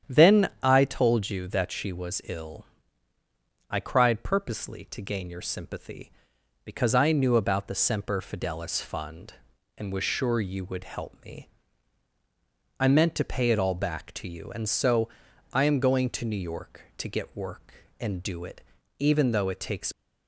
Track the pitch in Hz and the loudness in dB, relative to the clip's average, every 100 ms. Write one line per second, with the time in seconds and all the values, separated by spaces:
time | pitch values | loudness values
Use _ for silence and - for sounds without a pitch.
0 | - 131 175 214 196 - 131 131 139 - | 2 8 8 8 2 0 4 4 4 2
1 | 123 117 104 98 90 98 90 - 101 87 | 2 2 0 -6 -2 -2 -2 -4 -6 -6
2 | 87 - - 85 80 73 - _ _ _ | -6 -6 -6 -8 -8 -12 -18 _ _ _
3 | _ _ _ _ _ _ _ 101 - 131 | _ _ _ _ _ _ _ -6 0 4
4 | 123 117 - 196 - 110 - 104 - - | 4 2 0 0 0 -6 -8 -10 -12 -12
5 | 101 98 90 87 - - 85 - - - | -6 -6 -6 -6 -6 -6 -6 -10 -10 -14
6 | - _ _ _ _ _ - - 120 123 | -16 _ _ _ _ _ -16 -2 2 4
7 | 151 156 131 117 104 98 - 101 - 107 | 2 2 4 4 4 -2 -2 0 2 0
8 | - 98 - 92 85 80 85 - - 80 | -2 -6 -4 -6 -6 -6 -4 -6 -4 -8
9 | 76 80 - - _ _ _ - 101 95 | -8 -12 -16 -20 _ _ _ -10 -6 -4
10 | - - 127 117 95 95 92 92 - - | -4 -4 -2 -2 -2 -6 -6 -8 -8 -10
11 | 82 - - - - _ _ _ _ _ | -10 -14 -16 -16 -18 _ _ _ _ _
12 | _ _ _ _ _ _ _ _ 131 143 | _ _ _ _ _ _ _ _ 4 6
13 | 165 - - - 120 104 95 87 90 80 | 4 0 -4 0 2 2 2 0 -4 -6
14 | - - 90 85 85 110 107 - 127 117 | -10 -12 -12 -10 -10 -6 -2 2 4 2
15 | 113 - _ _ _ 127 147 143 131 131 | 0 -8 _ _ _ 0 2 4 4 2
16 | 127 - 117 107 87 82 - - - - | 0 -2 -4 -2 -4 -6 -10 -20 -20 -12
17 | 110 107 92 107 92 90 - - _ _ | -6 -6 -6 -8 -8 -8 -18 -20 _ _
18 | 117 95 92 85 90 - _ _ _ _ | -6 -4 -6 -8 -8 -14 _ _ _ _
19 | 147 151 131 110 98 92 - 101 - - | 2 4 2 2 0 -4 -6 -4 -4 -8
20 | _ _ | _ _